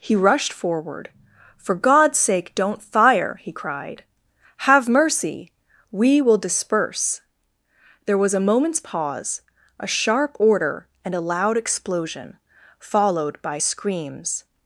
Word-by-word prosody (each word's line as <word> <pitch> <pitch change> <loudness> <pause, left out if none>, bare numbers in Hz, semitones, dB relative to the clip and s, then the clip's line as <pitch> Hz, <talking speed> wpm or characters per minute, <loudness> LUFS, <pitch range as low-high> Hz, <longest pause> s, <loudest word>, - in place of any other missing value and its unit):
He 225 - +1
rushed 200 +8 +3
forward. 165 -4 -7 0.5
"For 195 - -3
God's 295 +9 +5
sake 185 -11 +1
don't 205 +1 -2
fire!" 220 +4 +3
he - - -14
cried. - - -10 0.6
"Have 270 -2 +6
mercy! 300 +4 +1 0.4
We 255 +8 +3
will 225 -5 +4
disperse." 200 +3 -1 0.9
There 200 -1 +2
was 200 0 +1
a 195 - +1
moment's 255 +12 +1
pause, - - -6 0.4
a - - -9
sharp 275 +6 0
order 210 -7 +1 0.2
and 190 -1 -7
a 180 - -2
loud 180 +7 -1
explosion, 175 -7 -5 0.4
followed 185 -8 -1
by 145 - -7
screams. 160 -2 -4
210 Hz, 125 wpm, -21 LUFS, 185-255 Hz, 0.9 s, Have